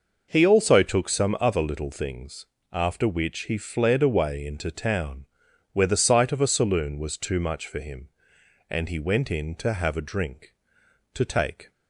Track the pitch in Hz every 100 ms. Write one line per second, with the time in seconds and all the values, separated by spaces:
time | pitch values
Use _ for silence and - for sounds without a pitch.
0 | _ _ _ 160 175 214 - 110 92 95
1 | - - 101 104 120 98 76 73 73 -
2 | 71 62 69 - - _ _ 90 87 -
3 | 117 85 80 - - 110 - - 117 131
4 | 143 101 76 71 73 73 85 - 113 101
5 | 76 65 67 _ _ _ _ 98 95 202
6 | - 120 127 131 139 - 113 90 73 73
7 | 76 - - 90 85 76 - 73 73 67
8 | 67 _ _ _ _ _ _ 82 85 85
9 | 76 110 135 80 78 82 117 104 85 78
10 | 76 98 78 65 - _ _ _ _ _
11 | _ - 127 - 69 - - _